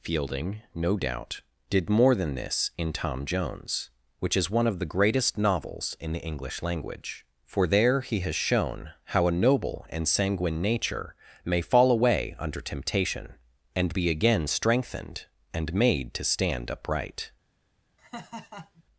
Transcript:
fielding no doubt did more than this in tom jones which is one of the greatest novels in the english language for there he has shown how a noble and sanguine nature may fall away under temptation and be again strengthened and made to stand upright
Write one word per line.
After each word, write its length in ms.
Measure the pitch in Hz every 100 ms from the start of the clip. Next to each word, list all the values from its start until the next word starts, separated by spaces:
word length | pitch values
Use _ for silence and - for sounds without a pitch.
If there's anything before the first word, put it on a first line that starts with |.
fielding 600 | - 80 69 67 85 104 -
no 240 | 85 85 101
doubt 440 | 65 60 - - _ _ _
did 180 | 98 87
more 280 | 107 127
than 180 | 113 82
this 380 | 65 50 - -
in 160 | - 82
tom 320 | - 78 65
jones 680 | 71 90 82 50 - - - _ _ _
which 160 | 92
is 140 | 98 87
one 160 | 110
of 140 | 117 92
the 60 |
greatest 520 | 85 92 104 123 - -
novels 580 | 104 90 - 50 - -
in 120 | 80
the 120 | 80
english 400 | 80 73 67 -
language 600 | 87 85 - - - - _ _
for 220 | _ - 90
there 340 | 98 120 135
he 200 | 123 104
has 140 | 87
shown 580 | 80 - 120 73 53 80 -
how 220 | - 98 87
a 100 | 85
noble 480 | 117 139 - - -
and 180 | 82 80
sanguine 520 | - 98 92 90 80
nature 540 | 98 117 - 55 - - - -
may 160 | - 87
fall 300 | - 123 127
away 440 | 120 123 85 57 -
under 220 | 78 -
temptation 720 | - 85 - 101 92 - 53 - _ _ _
and 180 | - 90
be 160 | 92 85
again 380 | 78 110 104 76
strengthened 760 | - 113 123 123 - - 80 - _ _
and 180 | 85 76
made 440 | 87 123 76 60
to 80 | -
stand 480 | - - 92 64 58
upright 600 | - - 76 50 - - _ _ _ _ _ _ _ _ 233 - 226 - 208 - 165 _